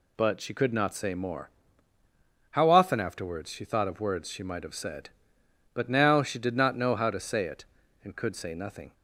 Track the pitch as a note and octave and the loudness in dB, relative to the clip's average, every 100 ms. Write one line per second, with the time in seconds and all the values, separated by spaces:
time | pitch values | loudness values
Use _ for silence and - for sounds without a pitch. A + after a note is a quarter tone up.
0 | _ - A2 F#2 - G#2+ C3+ A2+ G2 - | _ 0 0 0 -10 -2 0 0 -2 -2
1 | G2+ F2+ F#2 D2+ - _ _ _ _ _ | -6 -4 -6 -8 -12 _ _ _ _ _
2 | _ _ _ _ _ - D#3+ F3 F#3 A#2 | _ _ _ _ _ 2 8 8 6 0
3 | F2 - F#2 E2+ D#2 - G2+ A2+ G2 F2 | -2 -6 -8 -8 -10 -12 -4 0 0 -2
4 | G#2+ F2+ - - F#2 F2 D#2+ - G2 D2 | -2 -2 -6 -10 -8 -8 -10 -8 -8 -10
5 | - _ _ _ _ _ _ - A#2+ C3 | -14 _ _ _ _ _ _ -6 0 4
6 | D3 D3+ C3+ B2 A#2+ A#2+ C3+ A#2+ B2 A2+ | 6 6 2 -2 -2 2 2 2 0 2
7 | A2+ G2 - A2+ F2 - - _ _ _ | 0 -2 -2 -2 -2 -6 -16 _ _ _
8 | G#2 - A#2 F#2+ F2 E2 G2+ - D2 _ | -14 -6 -6 -6 -10 -8 -10 -12 -18 _